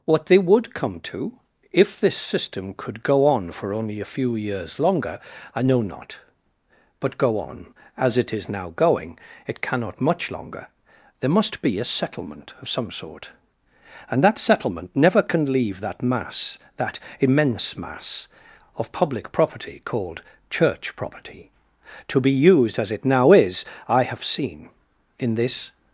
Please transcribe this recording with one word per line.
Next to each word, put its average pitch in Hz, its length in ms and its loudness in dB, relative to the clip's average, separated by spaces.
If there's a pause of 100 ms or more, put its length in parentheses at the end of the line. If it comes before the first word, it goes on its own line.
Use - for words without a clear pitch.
What 156 220 2
they 185 100 8
would 202 360 4
come 95 280 -4
to, 147 320 -6 (380)
if - 280 2
this 185 180 2
system - 560 -6
could 110 300 -10
go 139 240 4
on 104 240 2
for 98 220 -6
only 107 260 -6
a 98 120 -8
few 123 240 -2
years 101 440 -6
longer, 143 400 0 (360)
I 117 60 -2
know 131 200 4
not: - 380 -10 (800)
but - 200 -4
go 113 200 2
on, 65 340 -12 (220)
as 127 220 2
it - 160 0
is 104 160 -6
now 92 220 -6
going, 85 480 0 (260)
it - 160 -8
cannot 117 400 -4
much 156 300 0
longer; - 360 -12 (520)
there 127 100 0
must 208 320 0
be 107 160 -2
a 113 80 -4
settlement - 800 -8
of 131 60 -10
some 107 240 -6
sort: - 420 -14 (760)
and 131 140 4
that 214 140 4
settlement 90 560 0
never 180 280 6
can 151 300 0
leave 104 300 0
that 101 200 -6
mass, - 560 -4 (200)
that - 200 -4 (220)
immense 135 560 2
mass, - 500 -10 (520)
of - 160 -6
public 131 400 -2
property, - 480 -2
called 90 400 -6 (280)
"church - 460 0
property," - 560 -14 (560)
to 131 140 2
be 135 100 4
used 135 480 6
as 104 100 -2
it 107 140 -6
now 131 300 6
is. 98 320 4 (200)
I 123 180 4
have - 200 -6
seen, - 460 -6 (480)
in 120 160 0
this 117 380 -2 (220)